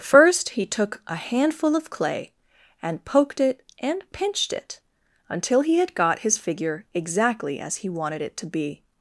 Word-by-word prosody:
First 325 +5 +8
he 210 -6 -3
took 210 0 -2
a 165 - -5
handful 305 - +1
of 315 -1 -3
clay - - -4 0.5
and 165 -1 -5
poked 280 -1 +3
it 260 -1 +2 0.2
and 325 +8 -4
pinched 405 +5 -1
it - - -9 0.5
until 250 +9 +2
he 325 +3 +3
had 360 0 +2
got 165 -2 +2
his 220 -1 +3
figure 160 0 -4
exactly 175 - 0
as - - -4
he 195 - -7
wanted 155 -3 -4
it 150 - -7
to - - -7
be. 155 -3 -5
220 Hz, 175 wpm, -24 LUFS, -, 0.5 s, First